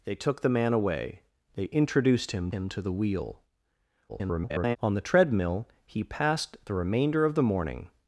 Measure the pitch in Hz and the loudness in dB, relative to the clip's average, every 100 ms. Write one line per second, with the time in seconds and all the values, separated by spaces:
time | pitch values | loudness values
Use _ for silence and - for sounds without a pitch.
0 | - 101 147 131 131 120 117 117 101 73 | -6 -4 -2 0 2 2 2 2 0 -2
1 | 60 - _ _ _ - 95 151 151 143 | -6 -10 _ _ _ -8 -2 2 2 4
2 | 127 123 - 98 90 95 92 - 92 92 | 4 2 0 -4 -4 -4 -6 -4 -4 -2
3 | 107 95 58 - _ _ _ _ _ _ | 0 -2 -6 -12 _ _ _ _ _ _
4 | _ - 95 85 85 90 120 120 110 101 | _ -8 -4 -2 -2 0 0 0 0 0
5 | - 180 175 104 87 92 117 _ _ 110 | 4 4 4 2 0 -2 -6 _ _ -6
6 | 104 - 151 156 - - - 95 87 113 | -6 -2 0 0 -4 -12 -6 -2 0 0
7 | 147 156 156 151 123 95 78 62 - _ | 0 2 0 2 2 2 -2 -6 -14 _